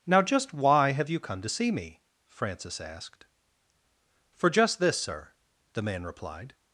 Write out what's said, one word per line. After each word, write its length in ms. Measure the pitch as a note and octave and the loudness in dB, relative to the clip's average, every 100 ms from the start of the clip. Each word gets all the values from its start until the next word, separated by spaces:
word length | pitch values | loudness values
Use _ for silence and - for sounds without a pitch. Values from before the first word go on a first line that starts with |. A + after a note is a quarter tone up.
"Now 160 | - F#3 | 4 4
just 320 | F#3+ C#4 C4 | 4 0 0
why 380 | D3 C#3 D3 C#3 | 2 4 6 4
have 180 | C3+ D3+ | 0 -2
you 100 | E3 | -4
come 220 | - F#2+ | -4 -6
to 80 | G2+ | -6
see 240 | - A#3+ | -2 -2
me?" 300 | F3+ D#2+ - _ _ _ | -2 -6 -16 _ _ _
Francis 540 | - A2 F2+ F2 - | -6 -6 -4 -10 -10
asked. 460 | D#2 D#2+ - _ - _ _ _ _ _ _ _ _ _ _ | -12 -12 -16 _ -20 _ _ _ _ _ _ _ _ _ _
"For 180 | _ F3 | _ 2
just 300 | D#3+ E3+ - | 4 2 2
this, 200 | F3 - | 0 0
sir," 340 | - D2+ D2 _ _ _ _ | -6 -8 -12 _ _ _ _
the 80 | - | -4
man 220 | G#2+ F#2 | -4 -4
replied. 500 | F2 - E2 D#2 C3+ _ _ | -8 -10 -12 -10 -16 _ _